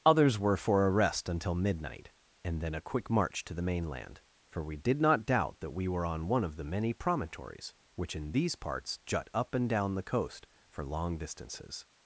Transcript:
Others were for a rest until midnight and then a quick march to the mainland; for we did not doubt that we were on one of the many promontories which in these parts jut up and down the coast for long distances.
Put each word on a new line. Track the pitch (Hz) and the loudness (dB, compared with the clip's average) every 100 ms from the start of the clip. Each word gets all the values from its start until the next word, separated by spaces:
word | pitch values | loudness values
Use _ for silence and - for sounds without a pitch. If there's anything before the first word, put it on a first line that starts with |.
Others | 160 156 143 110 | 6 8 6 6
were | 101 95 | 2 2
for | - 101 98 | 4 4 6
a | |
rest | 98 95 - - | 4 2 0 -4
until | 85 90 | -2 0
midnight | 87 101 82 71 60 - _ _ _ | 0 0 0 -6 -10 -16 _ _ _
and | 90 80 | -4 -2
then | 80 | -2
a | 78 | -4
quick | - 127 - | -4 -6 2
march | 113 90 - | 2 2 -2
to | - | -6
the | 82 | -2
mainland; | 90 87 82 65 50 - _ _ _ | 0 0 -2 -6 -10 -16 _ _ _
for | 85 | -6
we | 78 | -6
did | 76 117 143 | -2 0 4
not | 156 139 113 | 4 4 2
doubt | 123 67 - | 2 0 -4
that | 80 | -8
we | 78 92 | -2 0
were | 90 85 | 0 0
on | 80 82 | -2 0
one | 123 | 0
of | 87 | 0
the | 78 | -4
many | 73 95 110 | -4 -2 -2
promontories | 113 180 170 80 - 65 - - _ _ | -2 -2 -2 -4 -8 -14 -14 -16 _ _
which | - 85 | -8 -6
in | 80 76 | -4 -2
these | 107 170 | -2 -2
parts | - 82 65 - - | -4 -6 -6 -6 -12
jut | - 90 - | -4 -4 -2
up | 110 123 | -4 -2
and | 127 120 | -2 0
down | 113 98 | 0 0
the | 95 - | -2 -2
coast | 120 82 - - _ _ | -2 -2 -8 -20 _ _
for | - | -10
long | 69 78 85 82 | -4 -2 -2 -4
distances. | 78 - 65 - - - - _ | -6 -10 -12 -14 -12 -14 -16 _